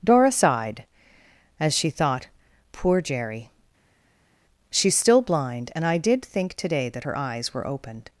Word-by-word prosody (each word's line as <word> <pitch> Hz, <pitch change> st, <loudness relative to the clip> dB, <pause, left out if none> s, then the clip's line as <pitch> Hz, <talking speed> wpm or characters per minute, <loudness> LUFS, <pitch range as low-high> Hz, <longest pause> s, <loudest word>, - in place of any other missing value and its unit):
Dora 250 Hz, +6 st, +7 dB
sighed 125 Hz, -, +1 dB, 0.7 s
as 155 Hz, -3 st, +1 dB
she 160 Hz, -, +2 dB
thought, 130 Hz, -3 st, -1 dB, 0.4 s
"Poor 185 Hz, 0 st, +1 dB
Jerry. 120 Hz, -7 st, -6 dB, 1.2 s
She's 195 Hz, -2 st, +4 dB
still 240 Hz, +3 st, +7 dB
blind 130 Hz, -, -3 dB
and 165 Hz, 0 st, -3 dB
I 165 Hz, 0 st, +2 dB
did 235 Hz, +9 st, +1 dB
think 185 Hz, -2 st, -5 dB
today 155 Hz, -10 st, -3 dB
that 125 Hz, 0 st, -11 dB
her -, -, -6 dB
eyes 125 Hz, -3 st, -5 dB
were 130 Hz, -, -6 dB
opened." 115 Hz, -5 st, -10 dB
150 Hz, 145 wpm, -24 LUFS, 120-185 Hz, 1.2 s, Dora